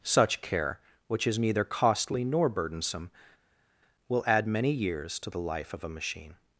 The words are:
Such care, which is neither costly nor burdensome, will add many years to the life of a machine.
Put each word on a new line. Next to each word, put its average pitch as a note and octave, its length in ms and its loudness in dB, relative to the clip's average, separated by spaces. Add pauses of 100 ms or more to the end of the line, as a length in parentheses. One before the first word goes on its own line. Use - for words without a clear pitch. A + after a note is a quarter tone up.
Such - 380 4
care, D2+ 380 -4 (280)
which A2+ 200 -2
is G#2+ 100 0
neither A2 280 2
costly B2 580 2
nor D3+ 240 2
burdensome, E2+ 640 -4 (960)
will B2 200 0
add G#2+ 180 4
many A2+ 260 2
years F2 480 -2
to - 120 -10
the F2 80 -6
life D#2+ 340 -4
of F2 100 -10
a E2 60 -6
machine. D#2+ 460 -10 (240)